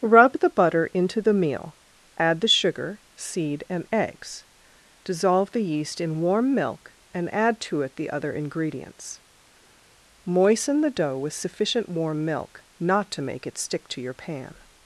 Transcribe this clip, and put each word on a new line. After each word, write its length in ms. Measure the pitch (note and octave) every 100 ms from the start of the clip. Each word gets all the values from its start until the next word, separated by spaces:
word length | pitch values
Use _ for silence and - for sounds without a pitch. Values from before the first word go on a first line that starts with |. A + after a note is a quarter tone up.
Rub 360 | A3+ A3+ C4 -
the 100 | F#4
butter 380 | - E3+ E3 E3
into 340 | F#3 F3+ A3+
the 120 | G#3+
meal, 420 | G#3 D#3+ A#2+ D#3+ - _ _ _ -
add 240 | E3 E3
the 60 | A3
sugar, 540 | - F#3 - D3 G#3 _
seed, 480 | - - F#3+ D3+ C#3+ -
and 160 | F3+ -
eggs; 540 | A3 D#3+ - - - - _ _ - _ _
dissolve 480 | - E3+ F#3+ F#3 G3
the 100 | A#3+
yeast 400 | G3 D3+ D3+ -
in 200 | E3+ D#3
warm 340 | E3+ G#3 B3+
milk 380 | B3+ C3 - - _ _
and 180 | F#3 F3
add 280 | G3+ A3+ A3+
to 240 | - D#3+
it 140 | C3 -
the 120 | D#3+
other 240 | D3 D3
ingredients. 880 | C3+ D3 E3 D#3 C#3+ - - - - _ _ _ _ _ _ _ _ _ _
Moisten 560 | - F3+ G3 A3 - D4
the 80 | D4+
dough 300 | B3 D3+ C3+
with 140 | D3
sufficient 540 | - F#3 - G#3+ A#3+ -
warm 380 | E3+ D#3+ D3+
milk 380 | D#3 D3+ - - _ _
not 320 | F3 G3+ G3
to 100 | -
make 240 | C3 C3
it 140 | B2 -
stick 280 | - E3 _
to 120 | -
your 140 | B2
pan. 400 | C3 - D3 C3 - - _